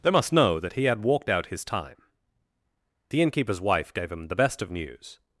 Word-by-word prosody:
They 175 - +4
must 180 -3 +3
know 140 - +5
that 90 +1 -7
he 130 - 0
had 120 -5 +2
walked 140 +4 +1
out - - +1
his - - -8
time. - - -6 1.1
The 150 - +1
innkeeper's 140 - 0
wife 100 - 0
gave 90 0 -5
him 80 -1 -10
the - - -6
best 130 -2 +2
of 105 -4 -6
news. 85 -3 -11
120 Hz, 210 wpm, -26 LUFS, 90-145 Hz, 1.1 s, know